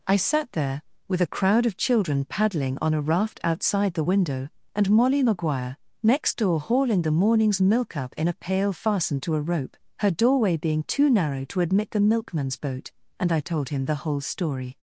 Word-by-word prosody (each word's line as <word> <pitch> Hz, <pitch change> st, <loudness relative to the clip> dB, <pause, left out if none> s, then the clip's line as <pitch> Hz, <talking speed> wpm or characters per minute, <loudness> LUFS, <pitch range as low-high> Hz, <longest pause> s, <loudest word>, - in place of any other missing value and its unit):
I 195 Hz, -, +4 dB
sat 300 Hz, +8 st, +1 dB
there, 140 Hz, -2 st, -2 dB, 0.3 s
with 185 Hz, -1 st, -1 dB
a 175 Hz, -, -1 dB
crowd 215 Hz, +5 st, +3 dB
of 210 Hz, -, -3 dB
children 175 Hz, -, +1 dB
paddling 150 Hz, -8 st, -1 dB
on 155 Hz, 0 st, +1 dB
a 155 Hz, -, 0 dB
raft 175 Hz, +9 st, -1 dB
outside 190 Hz, +4 st, +1 dB
the 160 Hz, -3 st, -2 dB
window, 150 Hz, -9 st, 0 dB, 0.3 s
and 205 Hz, -1 st, +1 dB
Molly 255 Hz, +6 st, +4 dB
Maguire, 150 Hz, -, -1 dB, 0.2 s
next 240 Hz, +7 st, +2 dB
door, 180 Hz, -8 st, +1 dB
hauling 230 Hz, -, +1 dB
the 155 Hz, -1 st, -1 dB
morning's 210 Hz, +3 st, +3 dB
milk 205 Hz, -2 st, +2 dB
up 130 Hz, -2 st, -5 dB
in 160 Hz, +2 st, -1 dB
a 175 Hz, -, 0 dB
pail 190 Hz, +4 st, -1 dB
fastened 175 Hz, -7 st, -1 dB
to 160 Hz, -2 st, -1 dB
a 150 Hz, -, -1 dB
rope, 155 Hz, -4 st, -3 dB, 0.2 s
her 205 Hz, -, +2 dB
doorway 225 Hz, -, +3 dB
being 155 Hz, -1 st, -1 dB
too 285 Hz, -, +2 dB
narrow 150 Hz, -, +1 dB
to 180 Hz, -, -4 dB
admit 190 Hz, +5 st, +1 dB
the 210 Hz, -, -1 dB
milkman's 205 Hz, -, 0 dB
boat, 130 Hz, -1 st, -7 dB, 0.3 s
and 180 Hz, -, +1 dB
I 160 Hz, -2 st, +1 dB
told 150 Hz, -4 st, -3 dB
him 135 Hz, -2 st, -2 dB
the 155 Hz, +2 st, -3 dB
whole 145 Hz, -2 st, -1 dB
story. 135 Hz, -5 st, -4 dB
175 Hz, 195 wpm, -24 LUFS, 150-210 Hz, 0.3 s, I